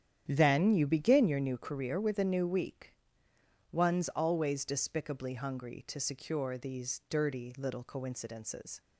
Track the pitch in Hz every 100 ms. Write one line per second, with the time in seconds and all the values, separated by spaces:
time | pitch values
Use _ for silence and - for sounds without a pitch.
0 | _ _ - 143 147 139 202 202 143 156
1 | 185 285 214 139 135 127 - 139 127 160
2 | 214 202 190 185 175 185 143 _ - _
3 | _ _ _ _ _ _ _ 156 175 175
4 | 165 - 160 170 147 139 - 139 - 160
5 | - 135 131 123 139 131 123 123 - 143
6 | - 135 - 156 131 127 135 127 123 -
7 | _ 151 151 131 120 127 135 123 123 135
8 | 127 123 113 113 110 - - - _